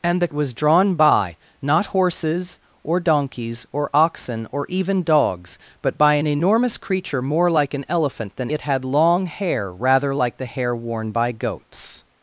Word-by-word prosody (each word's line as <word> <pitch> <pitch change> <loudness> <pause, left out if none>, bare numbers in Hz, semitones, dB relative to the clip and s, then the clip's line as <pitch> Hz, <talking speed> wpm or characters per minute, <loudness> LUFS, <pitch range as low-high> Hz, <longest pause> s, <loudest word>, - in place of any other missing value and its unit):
And 175 +1 +1
the 175 - +3
was 145 -3 -2
drawn 165 +8 +3
by 105 - +3 0.2
not 155 +8 +2
horses 180 -1 -1 0.2
or 170 +4 0
donkeys 125 -8 -1
or 145 0 -2
oxen 130 -7 +1
or 145 +1 -3
even 190 0 -1
dogs 140 - +1 0.2
but - - -2
by 150 0 +5
an 145 +1 +1
enormous 200 +11 +2
creature 185 -9 -3
more 160 +7 +1
like 150 -3 +1
an 140 -1 -4
elephant 140 - -2
than 125 -2 -4
it 150 - -2
had 135 -3 -1
long 165 +7 +3
hair 160 - -3
rather 130 +7 +2
like 125 -3 -1
the 130 - -6
hair 120 -1 -3
worn 115 -2 -5
by 120 +1 0
goats. 110 - -8
145 Hz, 170 wpm, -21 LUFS, 125-170 Hz, 0.2 s, by